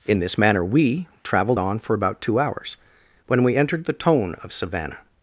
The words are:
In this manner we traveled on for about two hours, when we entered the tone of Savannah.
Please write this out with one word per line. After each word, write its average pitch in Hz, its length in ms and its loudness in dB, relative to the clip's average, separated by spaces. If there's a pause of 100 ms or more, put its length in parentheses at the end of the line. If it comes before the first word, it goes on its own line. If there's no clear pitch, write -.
In 107 140 2
this 90 180 -2
manner 104 260 2
we 135 440 0 (160)
traveled 101 360 0
on 98 220 -2
for - 140 -4
about 98 280 -2
two 110 180 0
hours, - 380 -6 (500)
when 123 160 2
we 123 120 2
entered 147 300 0
the 156 80 -2
tone 120 500 0
of - 100 -8
Savannah. 85 460 -4 (240)